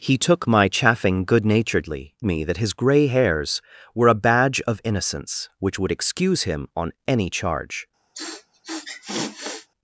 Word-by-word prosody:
He 135 Hz, -2 st, +1 dB
took 170 Hz, +7 st, +2 dB
my 105 Hz, -4 st, +5 dB
chaffing 100 Hz, -3 st, +2 dB
good 115 Hz, +2 st, +2 dB
naturedly 105 Hz, -10 st, -1 dB
me 85 Hz, -6 st, -2 dB
that 90 Hz, +1 st, -4 dB
his 110 Hz, -2 st, -2 dB
gray 140 Hz, +7 st, +3 dB
hairs 120 Hz, -, +1 dB, 0.3 s
were 120 Hz, +1 st, +4 dB
a 115 Hz, -, +7 dB
badge 120 Hz, +5 st, +3 dB
of 115 Hz, -5 st, -3 dB
innocence 105 Hz, -5 st, -3 dB
which 95 Hz, +1 st, -3 dB
would 95 Hz, -, -2 dB
excuse 180 Hz, -1 st, +1 dB
him -, -, -5 dB
on -, -, -5 dB, 0.2 s
any -, -, 0 dB
charge. -, -, -5 dB
115 Hz, 140 wpm, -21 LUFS, 95-125 Hz, 0.3 s, a